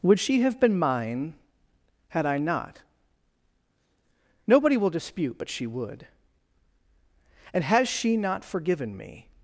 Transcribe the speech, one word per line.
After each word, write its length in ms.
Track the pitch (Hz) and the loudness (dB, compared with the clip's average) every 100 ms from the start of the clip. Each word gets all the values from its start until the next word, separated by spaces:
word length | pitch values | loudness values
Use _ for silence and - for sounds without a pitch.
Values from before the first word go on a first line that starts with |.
Would 160 | 180 214 | 6 4
she 220 | - 262 | 4 2
have 180 | 254 233 | 2 2
been 180 | 240 190 | 2 4
mine 580 | 151 127 113 123 147 - _ _ _ _ _ _ _ | 2 0 -2 -4 -6 -10 _ _ _ _ _ _ _
had 160 | 165 | -4
I 120 | 147 143 | -2 -2
not? 420 | 151 156 - - _ _ _ _ _ _ _ _ _ _ _ _ _ _ _ _ | -2 -4 -6 -18 _ _ _ _ _ _ _ _ _ _ _ _ _ _ _ _
Nobody 320 | - 269 294 254 | 4 4 6 2
will 120 | 196 | 0
dispute 480 | 208 - - 143 - | -2 -8 -4 -4 -4
but 120 | - | -10
she 160 | - 120 | -6 -8
would. 420 | 120 107 113 - _ _ _ _ _ _ _ _ _ _ _ _ _ - | -6 -8 -10 -20 _ _ _ _ _ _ _ _ _ _ _ _ _ -4
And 100 | 185 | -4
has 240 | 143 226 254 | 2 2 2
she 300 | - 233 226 | -2 0 0
not 260 | 196 190 | -2 -4
forgiven 520 | - 180 156 170 117 101 | -6 -6 -2 -2 -4 -10
me? 340 | 104 - - _ | -14 -18 -20 _